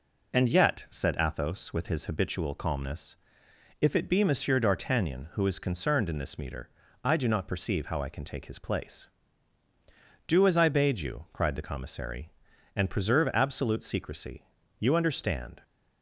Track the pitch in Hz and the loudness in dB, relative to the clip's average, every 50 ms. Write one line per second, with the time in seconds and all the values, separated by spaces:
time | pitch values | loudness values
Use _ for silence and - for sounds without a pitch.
0 | _ _ _ _ _ _ - 127 127 117 131 185 156 95 - - - - - - | _ _ _ _ _ _ 2 2 4 6 6 6 6 4 2 -4 -14 -12 -6 0
1 | - 87 - - 80 78 - - 76 78 92 - - - - 98 - - 87 76 | 0 0 2 2 0 0 0 0 -2 -2 -2 -4 -8 -4 -4 -4 -2 -2 -2 -2
2 | - - 80 78 98 - - - 82 71 71 - - 85 73 69 69 67 76 - | -2 -4 0 -2 -2 -2 0 -2 -2 -4 -4 -2 -2 -2 -2 -2 -4 -4 -6 -6
3 | - - - _ _ _ _ _ _ _ - _ _ - - _ - 147 - 160 | -8 -10 -12 _ _ _ _ _ _ _ -20 _ _ -20 -4 _ 0 2 2 0
4 | 156 - 185 196 208 180 139 - - - 135 131 113 104 95 - - - 131 120 | 0 0 2 2 2 2 2 0 2 2 2 4 4 2 2 2 0 0 0 0
5 | 98 76 64 64 71 - - 107 98 98 90 - - 92 87 - - 151 151 139 | 2 0 -2 -6 -10 -8 -2 0 0 0 0 -2 -4 -4 -4 -2 0 0 2 2
6 | 104 85 80 73 69 - - - 73 64 65 62 60 _ _ _ _ _ _ _ | 0 0 -2 -4 -4 -4 -6 -6 -8 -8 -8 -10 -12 _ _ _ _ _ _ _
7 | - 123 156 156 131 113 110 101 90 - 113 104 - - 101 80 71 - 82 73 | -2 0 0 2 2 2 2 0 0 -4 -6 -4 -2 -2 -2 -2 -2 -2 -4 -4
8 | 69 69 - - 73 - - 69 - - - - - - 107 80 - - - - | -4 -4 -6 -8 -10 -8 -8 -10 -8 -8 -12 -12 -6 -4 -4 -4 -4 -6 -12 -12
9 | - _ _ _ _ _ _ _ _ _ _ _ _ _ _ _ _ - _ _ | -12 _ _ _ _ _ _ _ _ _ _ _ _ _ _ _ _ -20 _ _
10 | - - - _ _ - 160 185 196 196 170 170 165 160 135 143 143 143 131 98 | -20 -20 -20 _ _ 2 4 6 6 6 6 6 4 4 4 4 2 2 2 0
11 | 78 64 55 58 - _ - - 92 76 71 65 - - 73 67 65 - - - | -4 -6 -6 -8 -12 _ -2 0 2 2 2 -2 -4 -4 -6 -6 -6 -6 -6 -6
12 | 64 58 58 62 76 - _ _ _ _ _ _ _ _ _ - 98 90 - 104 | -6 -6 -6 -8 -10 -12 _ _ _ _ _ _ _ _ _ 0 0 0 0 0
13 | 92 104 123 151 160 131 - 113 127 143 - - 139 113 107 113 - - - 92 | 2 4 4 4 4 2 2 2 0 2 0 0 2 0 0 0 0 -2 -2 -2
14 | - - - - - - 64 - _ _ _ _ _ _ _ _ 107 120 156 170 | -4 -4 -6 -4 -4 -6 -8 -14 _ _ _ _ _ _ _ _ 0 2 2 4
15 | 165 165 143 - - 107 82 64 62 58 - - - _ _ _ _ _ _ _ | 2 0 -2 0 -2 -2 -2 -2 -4 -10 -14 -18 -20 _ _ _ _ _ _ _